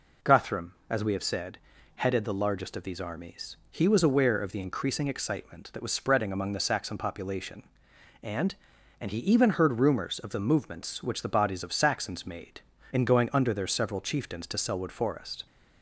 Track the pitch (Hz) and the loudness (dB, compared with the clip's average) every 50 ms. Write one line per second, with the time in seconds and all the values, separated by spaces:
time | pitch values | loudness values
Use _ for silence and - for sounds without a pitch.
0 | _ _ _ _ _ - 139 123 - - 104 90 85 90 - _ _ _ 117 104 | _ _ _ _ _ 8 8 8 6 2 -4 -4 -4 -8 -16 _ _ _ -2 0
1 | 107 107 101 92 - - - 92 87 95 - - _ - _ - - _ _ - | 0 0 0 0 -2 -4 -4 -4 -6 -8 -12 -16 _ -20 _ -20 -20 _ _ -2
2 | - 127 127 113 104 113 101 98 104 104 101 90 95 - - 98 90 98 90 87 | 0 2 2 2 0 0 -2 0 0 0 0 -2 -6 -8 -8 -8 -8 -8 -8 -6
3 | 90 85 82 80 85 85 - - - - - _ _ - - - 160 196 220 180 | -8 -8 -8 -10 -12 -14 -14 -16 -16 -16 -16 _ _ -20 -2 2 4 4 6 6
4 | 170 147 131 143 135 127 110 101 104 95 - 104 92 90 - - - 139 - - | 4 4 4 4 4 4 2 2 -2 -4 -6 -6 -6 -6 -6 -4 -4 -4 -2 -2
5 | 147 139 131 - - - 107 - - - - 82 - - - 123 117 107 - - | -4 -4 -4 -6 -6 -6 -6 -6 -8 -14 -18 -18 -18 -14 -12 -10 -6 -6 -6 -4
6 | - 131 135 127 110 98 95 98 98 101 101 95 - - 113 101 - - 110 - | 0 2 2 2 2 0 -2 -2 -2 -2 -2 -2 0 0 0 -2 -2 -6 -8 -4
7 | - 101 - - 95 95 98 92 - - 87 101 - _ _ _ _ _ _ - | -6 -6 -6 -6 -6 -6 -6 -6 -6 -10 -14 -16 -20 _ _ _ _ _ _ -20
8 | - - _ - - 110 104 117 165 190 - _ _ _ _ _ _ - _ _ | -20 -20 _ -12 -10 -6 -2 0 -2 -2 -2 _ _ _ _ _ _ -20 _ _
9 | - 98 104 113 - 185 226 220 247 220 165 - 165 151 120 110 131 147 143 110 | -8 -4 -4 -2 2 4 6 6 6 4 6 4 4 4 6 6 4 4 4 2
10 | 85 - - - - 104 - 104 98 120 156 151 - - 85 82 - - - - | -2 -6 -8 -10 -8 -6 -4 -2 2 2 2 2 2 -2 -12 -10 -10 -10 -10 -6
11 | - 123 110 - - 107 - 107 104 98 95 90 - 90 - - - 151 131 - | -6 -4 -4 -4 -4 0 2 2 2 2 0 -6 -6 -6 0 2 2 2 2 0
12 | - - 92 - - - 87 85 - - _ - _ _ _ _ - - - 127 | -6 -8 -8 -8 -8 -10 -10 -10 -12 -16 _ -20 _ _ _ _ -14 -4 0 0
13 | 127 113 127 120 120 - - 139 131 120 104 101 95 90 - - 113 98 107 95 | 4 6 6 4 4 2 2 2 2 2 0 -2 -2 -2 0 -2 -2 -2 -2 -6
14 | - - - 143 - - - 85 - - - - - - 101 90 92 90 - - | -4 -4 -4 -4 -4 -6 -10 -12 -8 -6 -6 -4 -2 -2 -2 -4 -4 -6 -2 -2
15 | 120 104 82 - - - - - - _ _ _ _ _ _ _ | -2 -2 -2 -6 -12 -14 -14 -14 -16 _ _ _ _ _ _ _